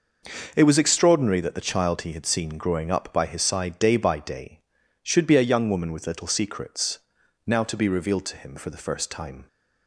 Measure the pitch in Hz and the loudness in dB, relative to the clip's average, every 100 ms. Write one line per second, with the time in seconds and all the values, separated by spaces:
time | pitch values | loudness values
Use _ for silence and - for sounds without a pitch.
0 | _ _ - - - - 151 143 151 - | _ _ -16 -14 -4 4 6 6 2 4
1 | 175 165 120 92 82 - - 101 90 85 | 6 6 4 0 -2 -6 -4 0 0 -2
2 | 87 80 - - 80 78 90 82 80 92 | -6 -8 -4 -4 -4 -4 -2 -2 0 -2
3 | - 82 80 85 - 95 92 85 110 117 | 0 -2 -2 -2 -2 -2 -4 2 2 4
4 | 95 76 - 65 - - _ _ _ _ | 2 -2 -6 -10 -12 -20 _ _ _ _
5 | - 175 156 143 123 120 113 95 85 80 | 0 0 6 4 6 2 2 0 -2 -6
6 | - 85 90 - 104 - - - - - | -6 -8 -4 -2 -2 -6 -10 -6 -6 -6
7 | _ _ _ _ - 113 113 110 104 92 | _ _ _ _ -2 -2 -2 -2 0 0
8 | 90 95 - - 67 69 - 71 - - | 0 -2 -4 -14 -16 -12 -12 -10 -8 -6
9 | - - 78 65 65 _ _ _ | -6 -8 -12 -12 -20 _ _ _